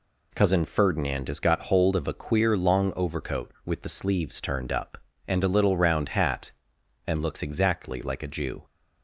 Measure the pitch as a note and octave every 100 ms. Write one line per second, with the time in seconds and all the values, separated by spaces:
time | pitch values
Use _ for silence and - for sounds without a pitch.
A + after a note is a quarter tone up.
0 | _ _ _ - G2 F2+ D#2+ - G2+ D#2
1 | C#2+ C2+ C2+ C#2+ E2+ E2 - F#2 F#2 F#2
2 | C#2+ - - A2 A2+ G#2 F2+ F#2+ G2 -
3 | F2+ D#2+ - C#2 B1 _ - E2+ - -
4 | F#2+ F#2 D#2 - - C2+ B1+ B1+ - -
5 | _ _ - F#2 F#2 G2+ G2+ F2+ F2 D#2+
6 | D2 G#2 D#2 B1+ - _ _ _ _ _
7 | - D#2+ D#2 - D2+ D2 F#2+ E2+ - B1+
8 | B1 C2 D2+ D#2 C2+ G1+ - _ _ _